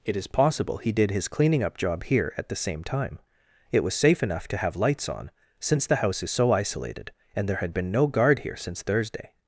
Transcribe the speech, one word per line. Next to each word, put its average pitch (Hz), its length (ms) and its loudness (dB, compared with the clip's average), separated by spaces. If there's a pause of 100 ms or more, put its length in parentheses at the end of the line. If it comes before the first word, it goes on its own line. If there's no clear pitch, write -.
It 101 140 -2
is 95 100 -6
possible - 500 2
he - 140 -2
did 107 200 4
his 98 160 -2
cleaning 151 360 2
up 87 140 -4
job 85 280 -2
here 104 320 2
at - 120 -8
the 98 60 -4
same 82 280 -6
time. - 360 -6 (520)
It 104 120 4
was 90 100 -2
safe 151 300 4
enough 87 260 -4
to 101 80 -4
have 92 180 -2
lights 123 320 0
on, - 240 -8 (280)
since - 260 2
the 151 120 2
house 95 260 -2
is 87 80 -6
so 123 220 2
isolated 69 600 -2 (240)
and 101 120 0
there 95 100 0
had 85 160 -4
been 90 180 -2
no 131 160 4
guard 139 320 4
here - 180 -8
since - 240 -8
Thursday." 107 500 -2 (160)